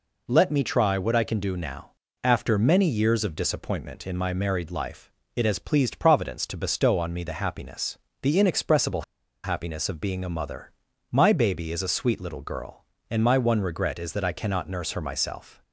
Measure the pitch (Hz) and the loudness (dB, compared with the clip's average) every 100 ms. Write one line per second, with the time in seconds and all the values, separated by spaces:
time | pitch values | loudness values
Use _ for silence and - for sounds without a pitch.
0 | _ _ - 131 185 143 131 127 104 98 | _ _ 2 4 4 2 2 2 4 2
1 | 95 117 113 107 95 92 76 69 - _ | 2 0 2 0 0 -2 -4 -8 -14 _
2 | _ _ 127 120 - 101 120 185 185 107 | _ _ 2 2 4 4 4 4 4 2
3 | 107 117 101 80 90 - - 90 76 65 | 2 2 0 -2 -4 -4 -4 -4 -4 -10
4 | 92 90 92 90 101 92 82 85 65 - | -6 -2 -2 0 0 0 -2 -4 -6 -8
5 | - _ _ - 110 98 - 151 123 - | -20 _ _ -2 0 0 0 2 2 2
6 | 160 135 76 60 - 87 87 - 127 95 | 4 4 2 -8 -8 -6 -4 0 2 2
7 | 85 87 82 82 98 - 65 - - - | 0 -4 -6 -4 -6 -6 -12 -8 -10 -10
8 | _ _ 135 170 202 - - 151 - 87 | _ _ 0 4 2 2 2 2 2 -4
9 | - _ _ _ - 87 85 78 - 80 | -6 _ _ _ -4 -4 -4 -4 -6 -4
10 | 101 92 92 82 71 65 - _ _ _ | -4 -2 -4 -4 -4 -8 -14 _ _ _
11 | _ 123 180 170 113 82 82 82 92 - | _ 4 4 4 2 0 -4 -4 -4 -2
12 | 123 113 90 71 71 69 60 - _ _ | 0 0 -4 -8 -6 -8 -8 -16 _ _
13 | _ 110 113 131 117 110 95 85 87 78 | _ 0 2 4 2 2 0 -2 -2 -2
14 | 85 104 92 - 107 95 80 90 82 - | -6 -2 -2 -2 -2 -2 -4 -6 -4 -6
15 | 73 76 - - - - _ | -6 -4 -6 -8 -16 -20 _